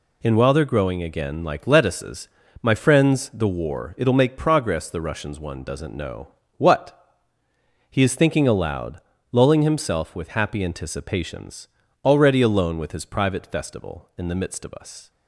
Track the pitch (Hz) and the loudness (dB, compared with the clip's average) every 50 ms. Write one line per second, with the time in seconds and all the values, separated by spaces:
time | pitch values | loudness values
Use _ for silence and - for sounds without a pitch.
0 | _ _ _ _ - 117 113 110 120 131 139 156 151 131 127 110 95 92 90 90 | _ _ _ _ 0 2 4 4 4 4 4 2 2 2 2 0 0 0 -2 -4
1 | 87 82 76 82 73 69 73 80 85 78 76 76 - 117 139 160 131 92 - - | -6 -6 -6 -6 -6 -6 -6 -6 -6 -6 -8 -6 0 4 4 4 4 2 -4 -4
2 | - 52 58 - - _ _ _ _ _ _ - - 117 107 - - 156 147 139 | -12 -12 -14 -14 -16 _ _ _ _ _ _ -2 0 0 0 2 4 6 6 6
3 | 139 139 135 127 - - - 110 113 101 90 87 82 76 69 60 60 78 - - | 6 4 2 0 -2 -10 -6 -2 -2 -2 0 -2 -4 -4 -4 -6 -10 -12 -8 -2
4 | 127 131 127 135 131 120 131 - - 160 160 151 117 107 85 78 - - - 85 | 0 2 4 4 2 2 0 -4 0 2 2 2 2 0 -4 -4 -4 -6 -8 -6
5 | 80 80 71 - - 73 73 71 73 73 67 65 65 64 69 69 80 67 52 69 | -6 -6 -8 -8 -10 -12 -12 -10 -10 -12 -10 -10 -10 -10 -10 -10 -10 -12 -10 -10
6 | 73 67 58 57 67 - _ _ _ _ _ _ 123 180 175 - - - _ _ | -10 -10 -10 -12 -16 -18 _ _ _ _ _ _ 4 4 4 4 0 -16 _ _
7 | _ _ _ _ _ _ _ _ _ _ _ _ _ _ _ _ _ _ - 135 | _ _ _ _ _ _ _ _ _ _ _ _ _ _ _ _ _ _ 2 2
8 | 135 123 - - 165 156 - 160 143 127 110 95 85 76 71 65 58 60 73 - | 2 2 4 2 2 2 4 2 2 4 2 2 0 -2 -4 -6 -8 -10 -14 -16
9 | _ _ _ _ _ _ - 120 123 139 160 156 151 156 156 151 - - 87 80 | _ _ _ _ _ _ 2 4 6 6 6 4 4 2 0 -2 -2 -4 -4 -4
10 | 78 - - 90 80 - - 113 107 101 - 104 95 85 82 - - 76 - 78 | -4 -6 -8 -12 -12 -6 -4 -4 -4 -2 -4 -4 -4 -4 -6 -8 -10 -10 -10 -10
11 | - - - 92 82 - - - 50 50 - - - _ _ _ _ _ _ _ | -8 -6 -6 -4 -4 -6 -12 -16 -16 -18 -18 -20 -20 _ _ _ _ _ _ _
12 | _ 131 143 143 147 139 131 131 123 110 104 98 90 85 82 80 78 - - 85 | _ 2 4 6 6 4 6 4 4 4 4 2 2 0 -2 -4 -6 -8 -8 -10
13 | - _ - 107 101 98 92 87 - _ - 78 - - - - - 50 - 87 | -12 _ -4 -2 -2 -2 -2 -6 -8 _ -8 -8 -8 -8 -14 -14 -14 -14 -16 -16
14 | _ _ _ - 90 85 87 92 92 - - - - - - - - - - - | _ _ _ -8 -6 -4 -2 -4 -4 -6 -8 -12 -12 -14 -16 -16 -18 -18 -20 -20
15 | - _ _ _ _ | -20 _ _ _ _